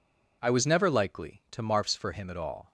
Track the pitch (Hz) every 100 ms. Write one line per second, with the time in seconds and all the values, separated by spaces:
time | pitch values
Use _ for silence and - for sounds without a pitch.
0 | _ _ _ _ 120 123 135 170 190 127
1 | 98 - 76 - _ - 110 104 101 -
2 | 104 92 92 87 78 52 -